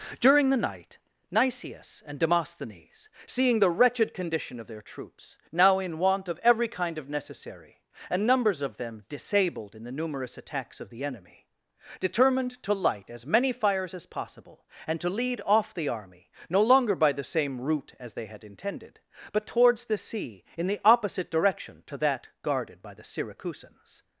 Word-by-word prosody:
During 275 +2 +7
the 270 - +3
night - - -5 0.3
Nicias 255 -1 0
and 145 -2 -10
Demosthenes, 175 - -2 0.2
seeing 250 -3 +3
the 195 -3 +5
wretched 230 +5 +3
condition 160 -8 -4
of 115 - -11
their 110 -2 -11
troops, - - -12
now 190 +3 +6
in 175 -4 -5
want 190 +1 +1
of 170 - -5
every 235 0 +5
kind 175 -8 -4
of 150 -3 -8
necessary, 150 0 -5 0.3
and 200 +5 0
numbers 230 - +3
of 130 -7 -4
them 115 -4 -8
disabled 165 - +2
in 110 - -13
the 120 - -9
numerous 140 -3 -5
attacks - - -6
of - - -10
the 120 +4 -7
enemy, 120 -11 -10 0.5
determined 250 +5 +2
to 205 - +1
light 160 - -1
as 120 0 -7
many 240 - +3
fires 195 -6 0
as 180 - -7
possible, - - -10 0.2
and 160 +1 -2
to 175 - -1
lead 245 +3 -2
off 210 +1 +3
the 160 -5 -3
army, 95 -5 -9 0.2
no 190 +4 +4
longer 240 -2 +5
by 155 -4 +4
the 140 - -6
same 140 -6 0
route 150 +2 -2
as 120 -3 -8
they 110 - -6
had 110 +1 -14
intended, 110 - -9 0.3
but 210 0 -1
towards 240 0 +4
the 215 -2 -1
sea 115 - -2
in 170 +2 -2
the 205 +2 -1
opposite 210 -5 +4
direction 165 +5 0
to - - -9
that - - -1 0.2
guarded - - -3
by - - -13
the - - -19
Syracusans. - - -4
180 Hz, 175 wpm, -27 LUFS, 140-225 Hz, 0.5 s, During